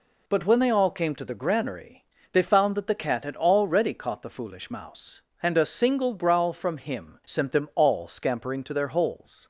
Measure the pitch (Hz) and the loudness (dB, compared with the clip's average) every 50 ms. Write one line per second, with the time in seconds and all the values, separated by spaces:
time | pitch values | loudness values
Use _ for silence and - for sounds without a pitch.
0 | _ _ _ _ _ _ 202 185 151 185 233 240 254 254 226 202 196 185 190 - | _ _ _ _ _ _ -2 0 4 4 4 4 4 4 4 4 2 2 2 -2
1 | 170 156 143 - 131 107 120 98 123 160 202 233 208 123 92 85 85 - - _ | -2 -2 -2 -6 -6 -8 -8 -4 -2 -2 0 0 -2 -4 -8 -10 -14 -18 -20 _
2 | _ _ _ _ _ _ - 185 180 - 208 196 196 208 196 202 196 - 208 - | _ _ _ _ _ _ 0 0 2 4 4 4 4 2 -2 -4 -2 -4 -4 -4
3 | - 156 127 120 - 143 131 - 156 175 190 208 208 180 156 202 226 - 127 - | 0 -2 -2 -2 -2 -8 -6 0 2 4 4 4 2 2 2 2 2 0 -4 -4
4 | - 123 107 - - 117 - - 120 101 92 92 - - 120 104 82 - - - | -6 -6 -6 -6 -10 -12 -8 -8 -10 -10 -10 -12 -12 -10 -10 -10 -12 -14 -14 -12
5 | - - - - _ _ _ _ - 175 165 165 156 - - - 233 254 277 269 | -12 -12 -14 -16 _ _ _ _ -4 0 2 2 2 4 2 2 2 2 2 0
6 | 262 254 226 180 208 175 175 175 175 175 165 - - 180 165 139 - 156 135 104 | 0 -2 -2 0 2 4 4 4 2 0 -2 -2 -4 -4 -4 -4 -6 -6 -6 -6
7 | 85 76 - _ _ - - 156 143 131 - 147 147 - _ - 151 139 113 87 | -6 -12 -20 _ _ -2 -2 0 0 0 0 -2 -2 0 _ 2 4 4 2 0
8 | 85 - - - - 139 123 113 - 127 135 135 131 - 143 143 143 131 123 175 | -4 -6 -6 -2 -2 -2 -2 -2 -4 -6 -6 -6 -6 -4 -4 -4 -4 -2 0 0
9 | 170 151 165 - - - - - - | 0 0 -2 -8 -16 -20 -20 -20 -18